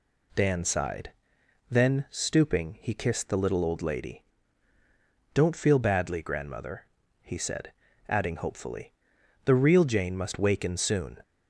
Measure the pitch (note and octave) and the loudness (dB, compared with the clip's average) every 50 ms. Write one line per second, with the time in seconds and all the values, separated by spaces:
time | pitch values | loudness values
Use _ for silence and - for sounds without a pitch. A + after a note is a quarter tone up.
0 | _ _ _ _ _ _ _ - G2+ F#2+ F#2 F2 E2+ - - - C#2+ A#1+ G1+ G1+ | _ _ _ _ _ _ _ 0 0 0 0 -2 -4 -2 -2 -2 -2 -4 -6 -8
1 | - - _ _ _ _ _ _ _ _ _ _ _ _ B2 A#2+ B2 C3 C3+ C3+ | -12 -16 _ _ _ _ _ _ _ _ _ _ _ _ 4 4 4 4 2 0
2 | C3+ _ - - - - - D#3+ D3+ - - E2+ E2 D#2+ - - - - G#2+ - | -2 _ -8 -8 -6 2 4 2 4 4 0 -2 -2 -6 -12 -10 -8 -8 -8 -4
3 | - B2 A2+ - - - G#2 F#2+ F#2+ F#2+ F#2+ F2+ F2 E2 E2 D#2+ F2 D#2+ C#2+ B1+ | -2 -2 -2 -2 -4 -2 -2 0 0 0 0 0 0 -2 -2 -2 -4 -4 -4 -4
4 | - A#1+ B1 - _ _ _ _ _ _ _ _ _ _ _ _ _ _ _ _ | -8 -10 -14 -16 _ _ _ _ _ _ _ _ _ _ _ _ _ _ _ _
5 | _ _ _ _ _ _ _ C3+ D3+ - - - - D3 D3 C3 A2+ G#2 G2 F#2 | _ _ _ _ _ _ _ 2 2 2 2 0 4 4 4 4 4 2 2 2
6 | F2+ F2 F2 E2+ D#2 - D2 D2 C#2+ D2 B1+ A1 - C2+ F2+ - _ _ _ _ | 0 -2 -6 -6 -4 -4 -6 -6 -6 -8 -10 -10 -10 -10 -12 -12 _ _ _ _
7 | _ _ _ _ _ - F2+ F2 - - - - - - _ _ _ _ _ _ | _ _ _ _ _ -10 -8 -6 -6 -6 -6 -8 -10 -12 _ _ _ _ _ _
8 | _ - - G#2 F#2 F2 E2 D#2+ - D#2 - - - A#1+ A#1 G#1+ - - _ _ | _ -2 -2 0 0 -2 -6 -4 -6 -8 -8 -8 -10 -10 -10 -10 -12 -16 _ _
9 | _ _ _ _ _ _ _ _ _ - C3 B2+ C3+ D3+ F3 F3+ F3 C3 A2+ G2+ | _ _ _ _ _ _ _ _ _ 2 4 6 6 6 6 6 6 4 2 0
10 | F#2 F2+ F#2 F#2+ F#2 - - - G2 G2+ G2+ - - F2+ F2+ F2 - - A2 F#2+ | 0 0 -4 -4 -4 -6 -2 0 2 2 2 2 -2 -6 -4 -4 -2 0 0 -2
11 | D#2 B1 A#1 - - _ _ _ _ | -2 -6 -14 -18 -20 _ _ _ _